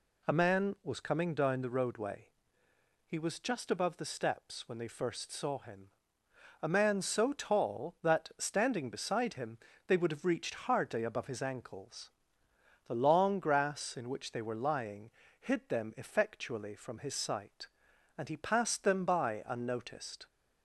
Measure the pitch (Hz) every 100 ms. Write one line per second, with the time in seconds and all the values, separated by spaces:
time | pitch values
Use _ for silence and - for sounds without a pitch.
0 | _ _ - 147 175 190 196 202 151 113
1 | - 151 175 147 139 131 127 131 127 110
2 | 101 92 - _ _ _ _ _ _ _
3 | _ 165 165 - - 240 - 180 180 -
4 | 156 - 160 - _ - - 117 117 -
5 | 123 - - - 151 135 123 98 95 _
6 | _ _ _ _ - - 151 190 214 202
7 | 175 - 247 285 - 208 117 101 151 -
8 | 160 160 - - - 196 247 208 127 -
9 | - 208 247 - 113 113 - - - 185
10 | 170 151 180 170 - - - 240 143 117
11 | 113 113 110 123 135 127 - 98 107 -
12 | - _ _ _ _ _ _ _ - 117
13 | 135 170 196 196 160 143 143 139 - -
14 | 120 127 - 123 110 113 139 147 113 104
15 | 113 _ - _ - 262 _ 117 110 110
16 | - - 208 - - 113 104 104 - 113
17 | 143 - - 117 101 _ - _ _ _
18 | _ - 156 156 - 226 226 - 208 190
19 | 180 175 127 107 - 120 120 123 - -
20 | - - - _ _ _